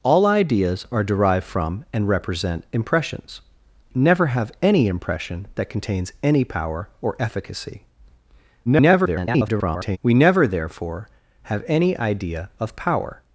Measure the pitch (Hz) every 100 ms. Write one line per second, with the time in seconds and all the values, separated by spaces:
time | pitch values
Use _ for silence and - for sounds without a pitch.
0 | 123 165 202 208 170 107 90 92 - 113
1 | 101 101 101 92 - 95 80 95 - 113
2 | 101 95 - 85 95 82 - 117 110 165
3 | 143 - - - _ _ _ _ _ 127
4 | 147 175 160 123 107 - 196 196 107 90
5 | - 87 - 87 101 - 101 107 - 95
6 | 87 - 143 147 127 - 80 80 - _
7 | 117 - 113 101 - 95 - - _ _
8 | - _ _ - _ _ 120 147 151 185
9 | 185 85 90 127 104 107 92 85 85 92
10 | 123 120 160 190 127 90 82 - 85 85
11 | 110 _ _ _ - 104 - 156 180 -
12 | 110 101 92 82 87 _ 110 - - 143
13 | - - _